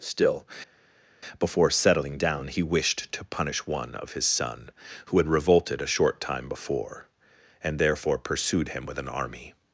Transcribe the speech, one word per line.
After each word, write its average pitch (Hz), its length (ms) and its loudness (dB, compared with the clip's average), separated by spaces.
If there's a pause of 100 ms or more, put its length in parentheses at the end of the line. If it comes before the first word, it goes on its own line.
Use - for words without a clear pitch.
Still, 69 440 0 (920)
before 87 300 4
settling 71 480 2
down, 71 300 -2
he 90 140 -2
wished 80 520 0
to - 100 -10
punish - 420 -4
one 62 300 -6
of - 180 -10
his - 140 -4
son, 60 460 -4 (360)
who 92 120 4
had 80 80 4
revolted 78 560 6
a 69 40 -4
short - 320 2
time 65 300 -6
before, - 580 -6 (560)
and 76 140 -2
therefore 78 400 2
pursued - 520 0
him 64 180 -8
with - 120 -8
an 65 120 -8
army. 64 460 -6 (180)